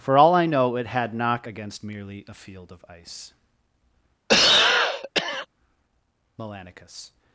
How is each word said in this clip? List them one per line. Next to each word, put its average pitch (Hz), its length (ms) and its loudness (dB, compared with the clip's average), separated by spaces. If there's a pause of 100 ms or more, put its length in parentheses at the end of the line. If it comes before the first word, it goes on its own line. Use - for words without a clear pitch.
For 135 160 4
all 160 160 8
I 175 140 2
know 127 300 0
it 123 100 -6
had 113 260 -4
knock 120 340 -2
against 104 380 -12
merely 101 460 -12
a 104 40 -18
field 95 380 -20
of 87 180 -20
ice. - 440 -20 (3000)
Melanicus. 95 760 -16 (220)